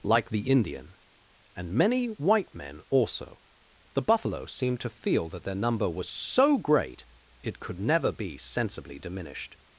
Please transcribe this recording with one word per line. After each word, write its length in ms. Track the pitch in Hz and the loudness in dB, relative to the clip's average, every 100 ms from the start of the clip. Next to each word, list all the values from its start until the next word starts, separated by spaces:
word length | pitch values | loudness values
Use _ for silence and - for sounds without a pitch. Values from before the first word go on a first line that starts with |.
Like 260 | 101 117 - | 4 2 4
the 200 | 107 123 | -2 4
Indian, 400 | 135 90 69 76 - - _ - - - - | 4 4 -4 -12 -20 -20 _ -20 -20 -16 -8
and 160 | 87 | -2
many 340 | 101 202 254 247 | 2 2 2 -2
white 480 | 214 151 214 - | -2 2 2 0
men 260 | - 71 76 - | -10 -12 -12 2
also, 500 | 135 113 - - - - - _ - - | 2 2 -2 -10 -16 -20 -20 _ -20 -4
the 80 | - | -2
buffalo 440 | - 220 113 76 - | 2 2 2 -4 -6
seemed 340 | - 127 123 | -4 -2 -2
to 100 | 117 | -6
feel 380 | - 208 127 82 | -4 0 0 0
that 160 | 92 | -6
their 100 | 98 | -6
number 360 | 95 117 113 101 | -2 0 0 0
was 180 | 82 87 | -2 -6
so 480 | - - - 285 277 | -6 0 4 4 4
great 480 | - 139 67 - - - - - | 4 2 2 -10 -20 -20 -20 -10
it 180 | 117 - | -8 -8
could 200 | - 90 | -10 -4
never 320 | 107 160 135 | 0 2 2
be 260 | 87 101 71 | -2 -8 -6
sensibly 600 | - - 110 - - 69 | -6 -2 -2 -4 -10 -10
diminished. 580 | 90 92 80 67 - - - | -8 -6 -8 -10 -12 -16 -20